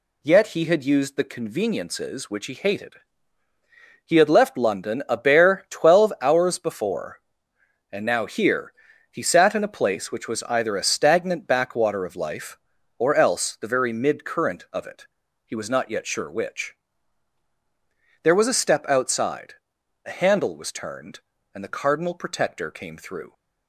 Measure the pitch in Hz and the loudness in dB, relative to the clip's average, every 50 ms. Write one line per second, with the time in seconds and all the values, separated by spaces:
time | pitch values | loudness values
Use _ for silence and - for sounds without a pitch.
0 | _ _ _ _ _ 139 160 202 220 - - 165 165 151 170 156 120 139 143 143 | _ _ _ _ _ 6 6 6 6 4 -2 -4 0 0 0 0 2 2 2 2
1 | 139 139 _ - 139 - - 127 117 104 110 165 214 233 190 110 87 82 - - | 0 -2 _ -6 -6 -4 -6 -10 -10 -6 -4 -4 -2 -2 -2 -4 -6 -8 -8 -8
2 | 73 65 92 135 - - 104 104 - - 127 - - 196 202 - - - _ _ | -8 -8 -8 -10 -10 -8 -8 -8 -8 -10 -12 -4 -2 -2 -2 -2 -8 -16 _ _
3 | _ _ _ _ _ _ _ _ _ _ _ _ _ _ _ _ - _ _ _ | _ _ _ _ _ _ _ _ _ _ _ _ _ _ _ _ -20 _ _ _
4 | _ _ 165 160 156 147 156 214 254 - _ 131 120 110 104 95 87 107 110 139 | _ _ 6 6 6 8 6 6 6 4 _ 0 0 0 0 0 -4 -6 -6 -6
5 | - - 123 - - 139 143 160 175 190 196 190 _ _ - - - 160 175 202 | -2 -4 -4 0 4 4 6 8 6 6 4 0 _ _ -8 2 6 6 8 8
6 | 214 214 - _ 123 135 156 170 180 180 175 - _ 165 - - 110 101 87 62 | 6 4 0 _ 0 2 2 4 2 0 -2 -4 _ -10 -6 -4 -4 -4 -4 -6
7 | - - - _ _ _ _ _ _ _ _ _ _ _ _ _ _ _ - 101 | -8 -12 -16 _ _ _ _ _ _ _ _ _ _ _ _ _ _ _ -12 -8
8 | 104 117 120 117 107 92 - - 208 147 92 73 - - _ _ _ _ _ _ | -4 -2 -2 -2 -4 -6 -4 0 2 2 2 0 -4 -12 _ _ _ _ _ _
9 | _ _ _ 127 117 - - - 180 208 - - 104 101 - - 131 101 92 - | _ _ _ -8 -4 2 4 6 6 6 2 -2 -4 -4 -2 -2 0 0 0 -2
10 | - - - 113 - - 113 - - - 120 117 113 110 101 92 - - - - | -6 -10 -10 -10 -8 -8 -8 -8 -6 -2 -2 -2 -2 -2 -4 -2 -2 -2 0 2
11 | - 147 165 180 170 185 180 156 - - 131 127 127 - - 120 113 104 101 101 | 4 4 4 2 0 -2 -6 -6 -2 -2 0 0 0 -4 0 0 0 0 0 -2
12 | 92 87 - 90 80 76 78 120 - - - _ _ _ _ _ _ _ _ _ | -6 -6 -6 -6 -6 -6 -6 -8 -12 -16 -18 _ _ _ _ _ _ _ _ _
13 | 117 135 147 151 147 107 87 - - - - _ - 107 123 127 127 120 113 113 | 0 2 4 4 4 2 2 -2 -4 -8 -8 _ -8 -4 -2 -2 -2 -2 -2 0
14 | 127 147 147 147 - - - 170 160 117 90 - - _ - 92 - - - _ | 0 0 0 0 -6 -8 -4 -2 -2 -2 -4 -8 -14 _ -10 -10 -10 -10 -20 _
15 | - _ _ _ _ _ _ _ _ _ 127 110 107 104 131 131 - - 107 98 | -20 _ _ _ _ _ _ _ _ _ -8 -8 -6 -2 -4 -4 -2 -2 -6 -6
16 | - - - 120 87 71 80 110 98 - _ - - - _ _ _ _ _ _ | -6 -6 -8 -8 -8 -6 -6 -6 -6 -6 _ -10 -12 -12 _ _ _ _ _ _
17 | _ _ _ _ _ _ _ _ _ _ _ _ _ _ _ _ _ _ _ _ | _ _ _ _ _ _ _ _ _ _ _ _ _ _ _ _ _ _ _ _
18 | _ _ _ _ _ 156 170 196 220 254 247 - - - 160 147 - - 139 131 | _ _ _ _ _ 4 4 4 4 2 0 -2 2 2 0 0 2 0 0 0
19 | 123 - - - 117 90 73 53 50 - - _ _ _ _ _ _ _ _ _ | 2 0 -2 -2 -2 -4 -4 -8 -14 -20 -20 _ _ _ _ _ _ _ _ _
20 | _ - - - 175 190 208 185 143 104 82 73 78 - - - - 80 69 67 | _ -18 -6 0 2 2 2 2 0 -4 -4 -8 -12 -12 -10 -10 -10 -10 -12 -12
21 | 73 98 - - _ _ _ _ _ _ _ 98 98 - - - - 143 147 151 | -14 -18 -20 -20 _ _ _ _ _ _ _ -14 -12 -10 -10 -2 0 0 0 0
22 | 170 175 175 _ - 180 - - - 95 _ - 85 78 _ - - 82 80 82 | -2 -6 -6 _ -10 -10 -4 -2 -4 -4 _ -10 -10 -10 _ -14 -16 -14 -16 -18
23 | - - 98 82 64 - _ _ _ _ _ _ _ | -16 -12 -12 -12 -12 -14 _ _ _ _ _ _ _